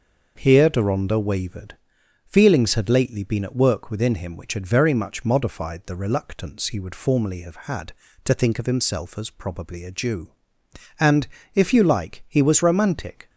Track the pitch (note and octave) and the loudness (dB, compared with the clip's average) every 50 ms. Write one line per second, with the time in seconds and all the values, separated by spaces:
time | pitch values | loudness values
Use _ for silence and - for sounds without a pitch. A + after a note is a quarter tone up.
0 | _ _ _ _ _ _ _ - - C3+ C3 C3+ D3+ D#3+ - B2+ G#2+ G2+ F#2+ G2 | _ _ _ _ _ _ _ -2 4 6 6 8 6 4 2 0 0 0 0 0
1 | G2 F#2 G#2+ A2 G#2 G2+ G2+ F#2+ F#2 F2 - F2 - - - _ _ _ _ _ | 0 -2 -2 -2 0 -2 -2 -2 -4 -8 -10 -14 -16 -16 -20 _ _ _ _ _
2 | _ _ _ _ _ _ - G3 G#3 G#3 F3+ C3+ A#2 - - A#2 G2 G2+ A#2+ C3 | _ _ _ _ _ _ 4 6 6 8 6 6 4 2 2 0 2 2 2 2
3 | C3 - A#2+ G2+ G2 - G#2+ G#2 G2 - - B2 C3 C3 A2 - - - A2+ G2+ | 2 0 -4 -10 -6 -4 -4 -4 -4 -6 0 2 2 2 2 0 -4 -10 -4 -2
4 | A#2 B2+ A#2 D#2+ F2 F2 E2+ F#2 - - - G#2 F#2 F2+ A#2 B2+ D3+ D#3+ C#3 A#2 | 0 0 0 -2 -6 -10 -12 -14 -12 -8 -8 -8 -4 0 2 2 2 2 2 0
5 | G2 F#2+ - - - A2+ A#2+ C#3 B2+ G2+ - - E2 E2 E2 E2+ _ - F#2 F2+ | -2 -4 -8 -6 -2 0 0 0 0 -2 -6 -6 -10 -10 -10 -12 _ -12 -8 -6
6 | G2 G2+ A2+ D3 - - - - - D2 C#2 - - - - G#2 F#2 F#2 - - | -4 -4 -4 -4 -6 -10 -14 -14 -14 -14 -8 -8 -6 -6 -6 -8 -10 -10 -12 -6
7 | - C3+ C3 B2 A2 G2 F#2 F2 E2+ E2+ - - - - C3+ G2+ - - - _ | -2 0 0 0 -2 -4 -6 -10 -12 -14 -16 -16 -12 -10 -10 -10 -10 -14 -20 _
8 | _ _ _ _ _ - C3 - B2+ A#2 A2 - A2+ B2+ B2 B2+ - - G2+ D#2 | _ _ _ _ _ 0 2 2 2 0 0 -2 -4 -4 -2 0 0 0 0 -4
9 | E2+ - - - A2 - _ - - G2 F2 - F2 - F2+ F2 F2 F2+ F#2 - | -8 -10 -10 -8 -8 -8 _ -6 -10 -8 -8 -8 -12 -12 -12 -14 -12 -12 -10 -6
10 | - A#2+ A2 F2 D#2 _ _ _ _ _ _ _ _ _ _ - - - _ - | -4 -4 -4 -4 -8 _ _ _ _ _ _ _ _ _ _ -20 -20 -20 _ 0
11 | D#3+ D3+ D3 D3 C#3 - - - - _ _ G3 F#3 - - A#3+ G3+ E3 C3+ F#2+ | 2 2 2 2 -2 -6 -16 -20 -20 _ _ 0 0 4 4 4 4 4 2 0
12 | E2 - - - - - - D3+ C3+ D3 D#3 - E3+ E3+ E3+ F#3+ G#3+ G3+ D#3+ - | -2 -8 -14 -18 -20 -2 0 2 2 4 2 4 2 2 2 2 0 0 -2 -4
13 | - F2+ - _ - _ _ | -6 -14 -14 _ -20 _ _